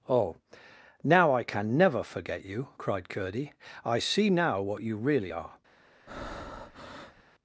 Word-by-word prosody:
'Oh, - - +2 0.7
now 170 -1 +7
I 120 - 0
can 110 +5 -2
never 190 +2 +5
forget - - -8
you!' 115 +9 -8
cried - - -4
Curdie. 125 +10 -6 0.3
'I 115 +1 +1
see 200 - +3
now 170 - +2
what 100 +1 -5
you 110 -1 -5
really 120 - 0
are!' 85 0 -10
120 Hz, 130 wpm, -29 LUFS, 105-155 Hz, 0.7 s, now